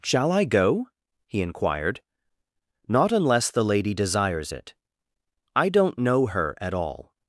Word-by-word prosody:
"Shall 160 Hz, -, +2 dB
I 200 Hz, +2 st, +3 dB
go?" 240 Hz, +5 st, +2 dB, 0.4 s
he 100 Hz, -, -3 dB
inquired. 85 Hz, -1 st, -3 dB, 0.9 s
"Not 130 Hz, -, +3 dB
unless 130 Hz, -, +3 dB
the 120 Hz, -, +1 dB
lady 105 Hz, -1 st, 0 dB
desires 100 Hz, -5 st, -1 dB
it. -, -, -13 dB, 0.8 s
I -, -, +3 dB
don't 195 Hz, -, +2 dB
know 125 Hz, +2 st, +2 dB
her 100 Hz, -4 st, -3 dB
at 90 Hz, +1 st, -5 dB
all." 85 Hz, -4 st, -6 dB
115 Hz, 140 wpm, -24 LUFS, -, 0.9 s, I